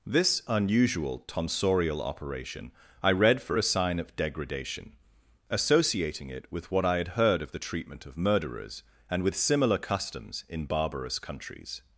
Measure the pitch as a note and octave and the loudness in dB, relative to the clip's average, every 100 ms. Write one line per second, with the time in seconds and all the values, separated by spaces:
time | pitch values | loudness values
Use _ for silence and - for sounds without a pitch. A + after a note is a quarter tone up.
0 | - A#2+ F#3 - - G#2+ G2 A2+ B2 F2+ | 0 2 2 -2 0 0 4 4 4 2
1 | C#2+ B1+ - - E2 - G2 F#2 E2 D2 | -4 -6 -6 -4 -2 0 2 4 2 0
2 | B1+ C#2+ C#2+ C2+ B1+ - A#1+ _ - - | -4 -6 -8 -8 -8 -12 -14 _ -20 0
3 | F#2+ F#2+ G#2+ C3 - A2+ G#2+ F#2+ F2+ E2+ | 2 6 6 6 2 0 2 2 0 0
4 | E2 - D#2 D#2 C#2+ C#2+ C2+ - - - | -4 -2 -2 -2 -6 -6 -6 -10 -12 -20
5 | _ _ _ _ _ G#2+ - D3+ D#3+ G2+ | _ _ _ _ _ -2 4 4 4 0
6 | D#2+ - C#2 C2 - E2+ - F#2+ F2+ F2+ | -2 -4 -10 -10 -6 -8 0 2 4 2
7 | F2 A2+ A2+ F2 D#2 D#2 - F2 - C#2 | 0 2 4 4 -2 -8 -6 -6 -8 -14
8 | D2+ C#2 G2 G#2 D2 A1+ G#1 - _ _ | -12 -2 2 2 0 -8 -10 -14 _ _
9 | _ F2+ F#2 - - D3 B2+ G2 - G2 | _ 0 0 0 2 4 4 2 0 -4
10 | - C2 G#1 - - D#2+ D2 D#2 D#2+ D2 | -4 -10 -10 -14 -8 -8 -2 0 0 -2
11 | B1+ - - C#2 - G1+ G1+ - _ | -6 -8 -8 -12 -12 -14 -14 -16 _